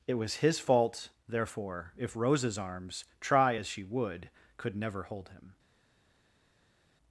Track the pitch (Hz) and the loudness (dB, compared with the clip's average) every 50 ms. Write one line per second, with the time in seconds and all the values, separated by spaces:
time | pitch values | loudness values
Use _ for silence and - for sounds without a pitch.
0 | _ - 127 117 110 104 - - 151 151 165 - - - 131 120 117 113 - - | _ -2 -2 0 0 -2 0 4 4 4 4 2 4 6 6 6 6 4 0 -8
1 | - - _ _ _ - 110 117 113 - - 113 101 95 90 87 85 85 _ - | -16 -16 _ _ _ -4 -2 -2 -2 -2 -4 -8 -8 -6 -8 -8 -10 -12 _ -6
2 | 123 110 - 113 117 127 151 147 127 120 101 104 98 92 90 92 90 90 - - | -6 -6 -2 2 4 4 4 4 2 -2 -2 -4 -6 -6 -8 -8 -10 -10 -12 -12
3 | - _ _ _ - - 147 135 135 127 117 110 101 - - 110 98 92 113 131 | -14 _ _ _ 0 4 6 6 6 6 2 -2 -4 -6 -8 -10 -8 -6 -4 -2
4 | 120 98 85 90 - - _ _ - _ _ - - 120 95 104 107 110 98 98 | -2 -2 -4 -8 -12 -16 _ _ -20 _ _ -8 -8 -6 -4 -4 -4 -4 -6 -8
5 | 90 - 107 98 92 - 101 - - 95 95 _ _ _ _ _ _ _ _ _ | -8 -8 -10 -10 -10 -14 -20 -20 -20 -20 -20 _ _ _ _ _ _ _ _ _
6 | _ _ _ _ _ _ _ _ _ _ _ _ _ _ _ _ _ _ _ _ | _ _ _ _ _ _ _ _ _ _ _ _ _ _ _ _ _ _ _ _
7 | _ _ | _ _